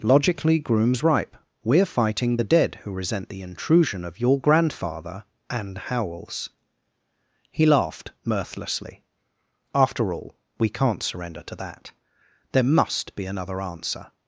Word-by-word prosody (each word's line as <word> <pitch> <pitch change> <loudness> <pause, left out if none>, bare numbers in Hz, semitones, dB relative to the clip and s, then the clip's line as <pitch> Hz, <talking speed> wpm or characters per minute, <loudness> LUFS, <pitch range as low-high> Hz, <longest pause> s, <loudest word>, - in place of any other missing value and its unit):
Logically 150 +6 +4
Groom's 120 -1 +1
ripe. 155 -9 +2 0.3
We're 150 - +5
fighting 120 - 0
the 120 -1 0
dead 165 +10 +4
who 100 - -7
resent 95 +1 -4
the 95 -2 -10
intrusion 100 - +2
of 85 +6 -11
your 130 +3 +4
grandfather 100 - +1 0.3
and 100 -6 -5
Howells." 95 -6 -5 1.0
He 155 - +3
laughed 150 -3 +2
mirthlessly. - - -4 0.7
"After - - +3
all, - - -10 0.2
we 110 -1 +3
can't 115 -3 0
surrender 85 -3 -5
to - - -10
that. - - -11 0.6
There 130 - +5
must 140 +6 +2
be 100 - -5
another 95 0 -5
answer." 85 -3 -6
110 Hz, 130 wpm, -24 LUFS, 95-140 Hz, 1.0 s, We're